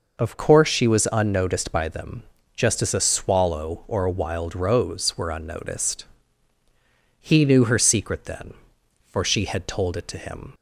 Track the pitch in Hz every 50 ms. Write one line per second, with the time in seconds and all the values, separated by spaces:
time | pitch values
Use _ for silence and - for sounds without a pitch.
0 | _ _ _ - 120 - - - - - 151 156 156 - - - 127 117 110 107
1 | - - - 110 107 104 98 92 92 92 92 87 - - - 82 80 80 - 80
2 | 76 69 - 117 - - _ _ _ _ _ - - 113 - - 123 - - 98
3 | - - - - - - 98 92 92 87 82 76 78 80 85 - - - 113 101
4 | 90 92 90 92 85 76 85 85 85 87 - 90 90 95 117 127 95 85 85 95
5 | - - - - 92 82 78 80 80 80 80 82 - - - - - - - -
6 | - _ - _ _ _ _ _ _ _ _ _ _ _ _ _ _ _ _ _
7 | _ _ _ _ _ - 160 156 151 135 135 131 120 107 123 104 - - - 104
8 | - - 87 - _ - - - - - - - - _ _ _ _ _ _ _
9 | _ _ - 101 87 - - 113 95 - - 92 - - - - 95 90 85 85
10 | - - - 95 - - - - - - - _